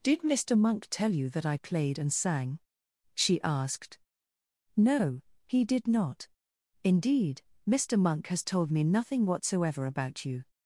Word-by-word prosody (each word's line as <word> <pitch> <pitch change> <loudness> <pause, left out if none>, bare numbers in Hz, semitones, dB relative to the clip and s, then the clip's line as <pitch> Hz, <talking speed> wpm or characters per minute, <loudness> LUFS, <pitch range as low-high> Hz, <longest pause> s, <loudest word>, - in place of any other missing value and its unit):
"Did 300 +4 +3
Mister 275 -5 +2
Monk 215 -1 +3
tell 215 +3 0
you 135 -5 -2
that 160 +4 -5
I 150 -1 0
played 150 -3 -2
and 145 -1 -2
sang?" 145 -5 0 0.6
she 180 -3 +3
asked. 140 -1 -3 0.7
"No, 210 - +3 0.3
he 255 -1 +2
did 240 0 -1
not. 210 - 0 0.6
Indeed, 185 - +2 0.2
Mister 240 +1 +2
Monk 170 -4 +2
has 180 -2 -2
told 175 -4 0
me 155 -1 +2
nothing 225 - +2
whatsoever 175 -6 -1
about 135 0 -5
you. 130 -2 -7
175 Hz, 145 wpm, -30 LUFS, 145-225 Hz, 0.7 s, Did